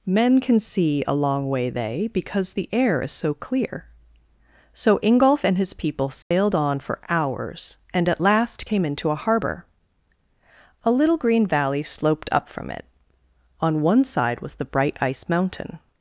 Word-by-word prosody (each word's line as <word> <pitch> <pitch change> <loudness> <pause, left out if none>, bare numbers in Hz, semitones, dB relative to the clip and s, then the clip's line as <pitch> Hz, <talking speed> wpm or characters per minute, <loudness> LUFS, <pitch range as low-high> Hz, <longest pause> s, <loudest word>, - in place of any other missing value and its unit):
Men 235 +7 +4
can 250 -3 +3
see 170 -10 0
a - - 0
long 140 -1 0
way 125 -2 -1
they 125 - -4
because 190 -1 -3
the 195 - -5
air 235 -4 +2
is - - -5
so 155 -3 -1
clear. 245 - -4 0.9
So 210 -2 +3
Ingolf 265 +6 +5
and 190 -1 +2
his 195 -2 0
people 140 -3 -3
sailed 185 +8 0
on 145 -4 0
for - - -7
hours 155 -8 -3 0.2
and 180 -1 +1
at 170 -2 0
last 220 +5 +2
came 205 -5 -1
into 150 +1 -2
a - - 0
harbor. 225 +8 -1 1.2
A 230 - +4
little 305 +7 +4
green 230 -6 +2
valley 145 -3 0
sloped 155 0 -1
up - - 0
from - - -11
it. - - -10 0.7
On 155 -1 0
one 210 - +4
side 120 - 0
was - - -9
the - - -6
bright 135 +2 -1
ice 135 +3 -2
mountain. 175 -1 -2
175 Hz, 170 wpm, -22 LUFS, 145-220 Hz, 1.2 s, Ingolf